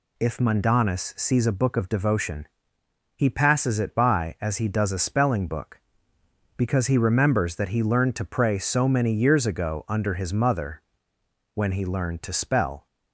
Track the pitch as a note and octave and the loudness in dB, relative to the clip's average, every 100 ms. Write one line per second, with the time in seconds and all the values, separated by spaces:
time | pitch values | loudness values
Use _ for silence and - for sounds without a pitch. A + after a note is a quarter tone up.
0 | _ _ A#2+ - B2 G#2+ A2+ A#2+ G#2+ F#2 | _ _ -2 2 2 2 4 4 2 -2
1 | - - - B2+ A2+ F#2+ B2+ B2 F2+ G#2 | -6 -8 0 2 2 0 0 0 -2 -2
2 | G#2+ G#2+ - D2+ - _ _ _ _ _ | 0 0 -2 -8 -12 _ _ _ _ _
3 | _ _ C#3 - D3 D3 C3 G#2+ G#2 - | _ _ -2 2 2 2 0 -2 -2 2
4 | B2 F#2+ E2 - G#2+ G2 A2+ G#2+ G#2 F#2 | 2 2 -2 -4 -6 -2 -2 0 0 0
5 | - C#3 C#3+ A2 F2 D#2+ - - _ _ | -2 0 2 0 -2 -6 -10 -20 _ _
6 | _ _ _ _ _ - B2 C#3 B2 C3 | _ _ _ _ _ -4 0 0 2 2
7 | A2+ A#2+ D3 A2 E2+ - G2 A2+ G#2+ A#2+ | 4 4 4 2 0 -2 -4 -2 0 2
8 | B2+ - F#2+ - A#2 G2 - B2+ C3 C3 | 0 -2 -6 0 0 0 -2 0 2 2
9 | A#2+ G#2+ C3 D3+ A2+ E2+ E2 D#2 - G#2+ | 2 2 4 4 2 -2 -4 -4 -4 -2
10 | G2+ F2+ F2+ G#2 B2 F#2 D2 D#2 _ _ | -2 -2 -2 0 0 0 -6 -10 _ _
11 | _ _ _ _ _ - G2+ F#2+ F#2 F#2 | _ _ _ _ _ -4 -2 -2 -2 -2
12 | F2 E2+ - - - B2+ D2 C#2+ _ _ | -2 -6 -6 -8 -2 0 0 -6 _ _
13 | _ | _